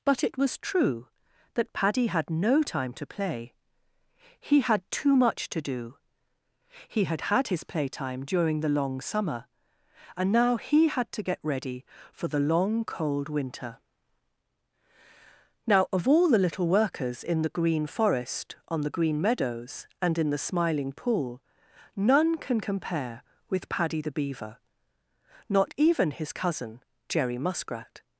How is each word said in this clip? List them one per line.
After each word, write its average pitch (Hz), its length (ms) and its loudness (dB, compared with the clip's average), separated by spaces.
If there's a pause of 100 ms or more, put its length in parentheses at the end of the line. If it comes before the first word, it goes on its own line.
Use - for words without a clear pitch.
But 277 200 2
it - 140 -2
was 269 200 0
true 147 500 0 (460)
that - 200 -2
Paddy 220 340 0
had 165 220 0
no 214 340 2
time 127 300 -2
to - 120 -8
play. 123 480 -6 (840)
He 285 220 4
had 220 280 2
too - 260 2
much 247 340 2
to - 120 -4
do. 127 360 -6 (920)
He 214 160 0
had 156 260 -2
had 233 200 0
his 175 160 -2
playtime 135 640 -4
during 160 360 0
the 151 120 0
long 135 280 -2
summer, 160 440 -4 (720)
and 185 160 0
now 240 260 2
he 311 300 4
had 254 260 -2
to 196 120 -6
get - 180 -2
ready 131 420 -4 (280)
for - 160 -6
the 143 120 0
long 185 440 2
cold 143 460 -2
winter. 131 480 -6 (1900)
Now 196 260 6
of 180 160 0
all 330 220 6
the 233 80 6
little 180 300 2
workers 165 560 0
in 160 180 0
the 156 140 -2
Green 165 300 2
Forest, 151 680 -2 (120)
on 156 140 -2
the 143 120 -2
Green 156 260 0
Meadows, 127 680 -2 (140)
and 165 160 2
in 156 120 2
the 143 80 0
Smiling 156 540 -2
Pool, 135 500 -4 (540)
none 294 420 4
can 233 220 -2
compare 156 680 -4 (260)
with 180 200 -4
Paddy 160 320 -2
the 147 100 -4
Beaver, 135 460 -6 (920)
not 196 300 2
even 285 340 4
his - 220 -8
cousin, 123 500 -4 (240)
Jerry 123 300 0
Muskrat. 135 640 -6 (180)